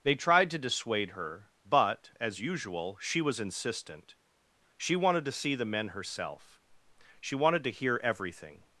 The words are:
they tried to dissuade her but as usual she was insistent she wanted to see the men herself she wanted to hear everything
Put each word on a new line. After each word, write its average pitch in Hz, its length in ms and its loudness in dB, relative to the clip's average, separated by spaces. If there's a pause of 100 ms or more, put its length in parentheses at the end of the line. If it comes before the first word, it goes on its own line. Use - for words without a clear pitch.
they 143 120 4
tried 175 340 6
to 165 80 -4
dissuade 113 540 -2
her 87 400 -10 (120)
but 107 460 2 (100)
as 107 200 -4
usual 98 600 -6
she - 220 -2
was 131 180 0
insistent - 760 -6 (600)
she - 200 -2
wanted 175 300 4
to 135 60 -2
see 143 220 -4
the 123 100 -2
men 107 260 -2
herself 87 720 -8 (640)
she - 140 -6
wanted 156 300 4
to 123 60 0
hear 123 300 -2
everything 92 640 -4 (160)